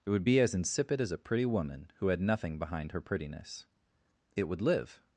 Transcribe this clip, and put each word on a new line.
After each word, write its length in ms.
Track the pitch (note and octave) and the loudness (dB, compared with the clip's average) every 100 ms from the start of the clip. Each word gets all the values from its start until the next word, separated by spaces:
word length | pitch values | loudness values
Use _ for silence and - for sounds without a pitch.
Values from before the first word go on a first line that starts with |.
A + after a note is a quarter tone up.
It 40 | - | 2
would 160 | G2+ | 2
be 160 | F2+ C3 | 6 6
as 160 | A#2+ | 6
insipid 460 | F#2 F2+ - C3+ C#3 | 2 0 -2 0 0
as 100 | A2 | 0
a 60 | E2 | -4
pretty 280 | - A2+ | -2 0
woman 460 | B2 A2 D2 C#2 - _ | 2 0 -2 -8 -14 _
who 120 | F#2+ | 0
had 120 | F2+ | 2
nothing 380 | G2 A2 E2+ D#2 | 2 0 -2 -4
behind 340 | D#2+ E2 D#2 | -4 -4 -4
her 100 | F2 | -6
prettiness. 640 | - F#2+ D2 D2 - - - _ _ _ _ _ _ - | -4 -4 -4 -10 -14 -18 -20 _ _ _ _ _ _ -4
It 80 | |
would 180 | F2 E2+ | -2 0
live. 380 | B2 E3 A#1 - _ | 0 0 -2 -16 _